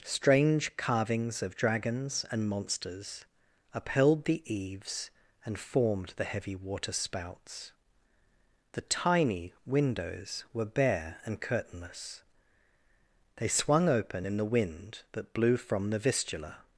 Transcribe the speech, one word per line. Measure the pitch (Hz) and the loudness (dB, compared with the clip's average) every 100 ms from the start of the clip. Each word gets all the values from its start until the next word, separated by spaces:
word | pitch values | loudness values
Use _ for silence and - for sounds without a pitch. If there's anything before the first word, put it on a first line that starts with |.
Strange | - - - 135 151 156 - - | -8 0 6 6 6 4 0 -4
carvings | - 117 110 117 117 110 | 0 2 2 0 -2 -4
of | 95 | -6
dragons | - 113 113 117 120 139 - - | 0 0 2 -2 -4 -4 -6 -2
and | 113 104 | -2 0
monsters | 101 95 - - 92 101 - - _ _ _ _ | -2 -4 -6 -6 -10 -12 -14 -18 _ _ _ _
upheld | 120 - 139 139 160 | -10 -2 6 6 6
the | 151 165 - | 0 -2 -2
eaves | 104 95 98 - - - _ _ _ | -6 -6 -10 -10 -10 -10 _ _ _
and | - 101 | -8 -8
formed | - 135 117 98 90 - | 0 2 2 0 -4 -6
the | |
heavy | 101 104 104 | -4 -4 -6
water | 95 95 98 - | -8 -6 -6 -4
spouts. | - - 95 87 - - - - _ _ _ _ _ _ _ _ _ _ | -6 -6 -6 -8 -14 -14 -14 -14 _ _ _ _ _ _ _ _ _ _
The | - | -12
tiny, | - - 175 175 139 90 87 _ | -4 0 4 4 4 2 -6 _
windows | - 139 143 98 87 90 98 - - | 0 2 2 0 -4 -8 -10 -12 -8
were | 117 | -6
bare | 107 139 135 92 80 - | -2 2 2 2 -4 -10
and | - 104 | -8 -6
curtainless. | - 117 - 87 87 - - - _ _ _ _ _ _ _ _ _ _ _ - | -2 -4 -4 -14 -14 -14 -14 -14 _ _ _ _ _ _ _ _ _ _ _ -4
They | 110 | 0
swung | - - 151 175 | 0 4 4 6
open | 120 - 92 | 2 0 -6
in | 95 104 | -2 -2
the | |
wind | 107 120 95 80 101 - _ | 2 2 2 -4 -14 -16 _
that | 110 101 | -10 -6
blew | - 117 123 | 2 4 4
from | - 101 101 | 0 -2 0
the | 107 | 0
Vistula. | 127 - - 82 78 - _ | 2 0 -4 -8 -10 -14 _